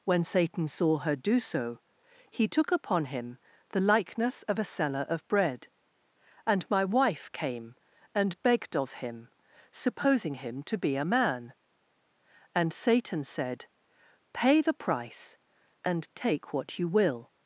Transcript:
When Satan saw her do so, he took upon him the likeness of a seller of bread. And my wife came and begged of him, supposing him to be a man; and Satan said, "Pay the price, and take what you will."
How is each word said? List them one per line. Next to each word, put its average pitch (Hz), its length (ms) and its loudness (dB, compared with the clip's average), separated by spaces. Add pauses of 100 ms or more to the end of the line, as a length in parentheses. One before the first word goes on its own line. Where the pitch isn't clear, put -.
When 180 200 4
Satan 170 440 0
saw 156 320 2
her 147 160 0
do 208 240 2
so, 120 400 -4 (500)
he 220 180 0
took 302 240 0
upon 180 340 0
him 127 320 -8 (320)
the 190 120 0
likeness 220 600 0
of 196 140 -2
a 214 60 -2
seller 139 460 -2
of 160 180 -4
bread. 170 400 0 (800)
And 196 240 0
my 196 140 2
wife 214 480 0
came 120 440 -6 (400)
and 196 260 0
begged 240 340 0
of 139 180 -2
him, 117 360 -10 (420)
supposing 247 640 0
him 131 280 -8
to - 140 -4
be 156 180 0
a 139 100 0
man; 160 480 0 (1000)
and 170 200 2
Satan 226 500 2
said, 127 420 -6 (680)
"Pay 285 280 4
the 311 120 0
price, - 640 -6 (480)
and 170 300 0
take - 380 -2
what 139 240 -4
you 175 100 0
will." 165 440 2 (140)